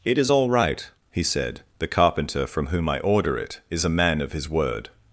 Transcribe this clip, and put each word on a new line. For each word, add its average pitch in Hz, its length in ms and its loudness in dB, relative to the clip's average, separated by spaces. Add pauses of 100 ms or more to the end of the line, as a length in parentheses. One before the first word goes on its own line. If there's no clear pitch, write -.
"It 123 140 2
is 139 140 2
all 135 200 4
right," 104 380 0 (240)
he 85 120 -2
said, 62 380 -4 (180)
"the 80 80 -2
carpenter 78 600 2
from 73 200 -4
whom 85 200 0
I 71 120 0
order 92 380 0
it - 220 -10 (100)
is 82 140 -4
a 90 60 0
man 82 320 2
of 67 100 -6
his 71 180 -8
word." 65 400 -2 (240)